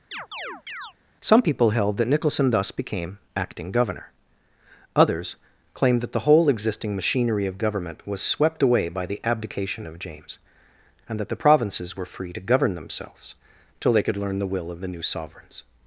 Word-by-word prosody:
Some 220 +3 +7
people 130 - +3
held 105 -2 0
that 115 -1 +1
Nicholson 145 -2 +2
thus 105 -4 +1
became 100 -7 -6 0.2
acting 85 +2 -5
Governor; 120 -6 -1 0.9
others - - +3 0.4
claimed 125 -2 +3
that 120 - -6
the - - -2
whole 155 +2 +7
existing 110 -4 0
machinery 110 0 +1
of 95 0 -6
government 100 -6 -4
was 100 -1 +1
swept 160 0 +4
away 120 -9 +4
by 90 +2 -5
the 100 +3 -6
abdication 110 -2 -3
of 80 +1 -12
James 80 -4 -10 0.7
and 110 -1 -4
that 105 - -4
the - - -3
provinces 105 -11 +3
were 95 -2 -6
free 90 -1 -9
to 90 - -8
govern 120 +1 +2
themselves 80 -4 -3 0.5
till - - +3
they 110 -2 +4
could 100 - -2
learn 100 -1 -3
the 100 - -1
will 95 -3 -4
of 85 0 -10
the 95 - -6
new 85 -2 -8
sovereigns. 80 -1 -4
105 Hz, 170 wpm, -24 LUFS, 95-120 Hz, 0.9 s, Some